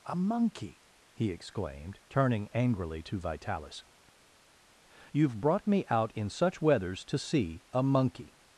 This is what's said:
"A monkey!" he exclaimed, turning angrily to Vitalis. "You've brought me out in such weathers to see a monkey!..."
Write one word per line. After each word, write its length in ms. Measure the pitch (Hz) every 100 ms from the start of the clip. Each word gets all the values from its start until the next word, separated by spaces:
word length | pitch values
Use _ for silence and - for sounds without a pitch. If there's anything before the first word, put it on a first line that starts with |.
"A 100 | -
monkey!" 680 | 175 190 233 233 - 90 - - _ _
he 160 | - 113
exclaimed, 720 | 85 - - 85 69 80 101 _
turning 400 | 135 131 110 104
angrily 480 | 113 123 101 82 80
to 160 | - 104
Vitalis. 640 | 85 78 - 87 73 - - - - _ _ _ _ _ _ _ - - -
"You've 280 | 143 151 110
brought 280 | 139 196 -
me 180 | 202 -
out 220 | 117 113
in 160 | - 104
such 320 | - 180 -
weathers 440 | 156 131 90 92 -
to 120 | 143
see 460 | - 156 87 82 -
a 120 | 127
monkey!..." 520 | 135 135 131 - - _ _